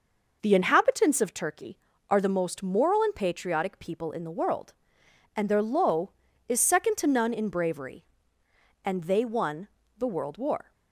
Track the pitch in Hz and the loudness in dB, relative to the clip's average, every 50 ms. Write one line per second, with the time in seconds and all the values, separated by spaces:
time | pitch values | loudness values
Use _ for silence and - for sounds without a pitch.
0 | _ _ _ _ _ _ _ _ - 214 202 185 185 233 277 349 415 - - - | _ _ _ _ _ _ _ _ 2 4 4 4 6 4 4 4 4 4 2 4
1 | 453 320 269 - 277 175 _ - 180 151 - - - 110 101 _ _ _ _ _ | 2 2 4 2 -2 -2 _ -8 -8 -8 -8 -10 -16 -16 -16 _ _ _ _ _
2 | _ _ 190 202 190 196 196 190 185 175 - - 202 185 185 233 277 339 403 427 | _ _ 2 2 2 2 0 0 -2 -2 -4 -6 -6 -2 0 2 2 2 2 2
3 | 440 427 403 - 208 175 170 - - 185 165 156 165 196 - _ - - 165 _ | 2 0 0 -2 -2 -2 -2 -4 -4 -4 -2 -2 -2 -4 -8 _ -12 -12 -10 _
4 | 165 160 - 165 170 165 165 220 330 381 160 - - - _ _ _ _ _ _ | -8 -8 -6 -8 -10 -8 -6 -4 -2 -2 -2 -4 -6 -16 _ _ _ _ _ _
5 | _ _ _ _ _ _ _ 220 214 196 208 208 214 220 254 330 370 254 165 160 | _ _ _ _ _ _ _ -4 0 2 2 2 2 2 0 2 2 2 2 0
6 | 185 - _ _ _ _ _ _ _ - 247 233 - - 359 370 - 466 427 - | -2 -6 _ _ _ _ _ _ _ -2 0 2 2 4 2 2 2 0 -2 0
7 | - 294 269 240 226 233 233 202 220 202 151 175 170 165 156 143 135 127 - - | 0 2 2 2 0 0 -2 -2 -4 -4 -2 -2 -2 -2 -4 -6 -12 -14 -14 -18
8 | _ _ _ _ _ _ _ _ _ _ _ _ _ _ _ _ _ 202 190 185 | _ _ _ _ _ _ _ _ _ _ _ _ _ _ _ _ _ -6 -4 -4
9 | 160 165 190 208 247 233 214 233 185 151 151 151 202 _ _ _ _ _ _ _ | -2 2 2 2 2 0 -2 -2 -2 -2 -4 -6 -12 _ _ _ _ _ _ _
10 | 240 254 185 156 135 143 - 202 254 302 - - - _ _ _ _ _ | -6 -4 -2 -4 -4 -6 -6 -6 -4 -2 -2 -4 -6 _ _ _ _ _